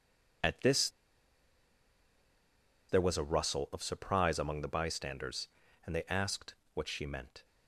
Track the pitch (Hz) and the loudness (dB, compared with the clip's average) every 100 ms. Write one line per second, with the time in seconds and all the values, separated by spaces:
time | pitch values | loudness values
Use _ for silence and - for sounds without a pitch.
0 | _ _ _ _ 82 - - - - _ | _ _ _ _ 0 4 2 4 0 _
1 | _ _ _ _ _ _ _ _ _ _ | _ _ _ _ _ _ _ _ _ _
2 | _ _ _ _ _ _ _ _ _ 95 | _ _ _ _ _ _ _ _ _ 4
3 | 90 82 73 80 - 69 71 95 - - | 4 0 2 2 2 -2 -4 -6 -6 -6
4 | - 98 85 80 73 76 71 80 82 - | 0 4 4 2 -2 -2 -2 -2 -2 -4
5 | 71 69 65 - - _ - _ - 95 | -6 -6 -6 -6 -10 _ -20 _ -4 -4
6 | - 92 98 - - - _ - - - | 0 0 0 -4 -10 -20 _ -8 -6 -6
7 | 73 69 - - _ _ | -6 -6 -10 -18 _ _